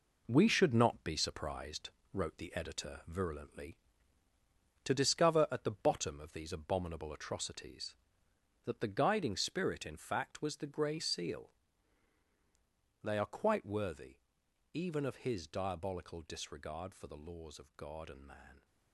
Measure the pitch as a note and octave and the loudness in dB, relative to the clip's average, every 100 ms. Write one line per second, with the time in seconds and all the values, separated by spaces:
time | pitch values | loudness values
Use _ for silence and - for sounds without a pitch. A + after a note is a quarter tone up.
0 | _ _ - B2 A3+ - F3+ A2+ A#2 - | _ _ 4 8 8 8 6 8 6 6
1 | E2+ D#2 - - D2+ C2+ C#2 - - _ | -4 0 -2 -2 -4 -4 -8 -10 -12 _
2 | _ G2 E2 - E2+ F2 E2 - D2 C#2 | _ -2 -2 -4 -6 -4 -4 -6 -8 -12
3 | - E2+ F2+ D2 D2 - D2 - _ _ | -8 -2 -2 -2 -10 -12 -12 -14 _ _
4 | _ _ _ _ _ _ _ _ - C3+ | _ _ _ _ _ _ _ _ 0 4
5 | C3+ - E3+ D#3+ D3+ B2 - G#2+ D3+ - | 4 6 6 8 4 2 -2 2 2 2
6 | - D2 D2+ E2 D#2 E2+ D#2 F#2+ F2 E2 | -4 -6 -10 -8 -6 -8 0 0 0 -6
7 | D2+ D2+ - G#2+ - - - - - - | -8 -8 -6 -4 -4 -8 -14 -12 -12 -12
8 | _ _ _ _ _ _ - - A2+ G2+ | _ _ _ _ _ _ -6 -4 -4 2
9 | D#3 G#3+ C#3 F#2+ - - E3 D2+ - D#2 | 2 4 0 0 -2 0 0 -2 -8 -10
10 | - G#2+ D3 - D3+ - D3 D3+ D3+ D#3 | -2 -2 -2 -4 -6 -4 -8 -2 0 0
11 | - - C#3 C#2 - _ _ _ _ _ | -2 -2 -4 -6 -10 _ _ _ _ _
12 | _ _ _ _ _ _ _ _ _ _ | _ _ _ _ _ _ _ _ _ _
13 | G#2+ G#2 G#2 - G#3 G#3+ - G#2 G2 D2 | -2 0 0 2 2 2 0 -2 0 -4
14 | C2 - _ _ _ _ _ D3 F3+ D3+ | -12 -18 _ _ _ _ _ -4 -2 0
15 | C3+ - C3 G#2 D#2 G2 F#2+ F2 F#2+ F2+ | -2 -2 -2 -2 -2 -2 -2 -2 -2 -4
16 | - E2+ D#2+ E2 - D2+ D#2+ D#2 F#2 - | -6 -12 -8 -10 -8 -8 -8 -6 -8 -10
17 | D2 D2 D#2 E2+ D#2+ D2 C#2 - D2+ D#2 | -12 -12 -10 -10 -12 -14 -18 -12 -10 -8
18 | D#2+ C2+ C2+ C2 C2+ B1+ _ _ _ | -10 -12 -16 -18 -20 -20 _ _ _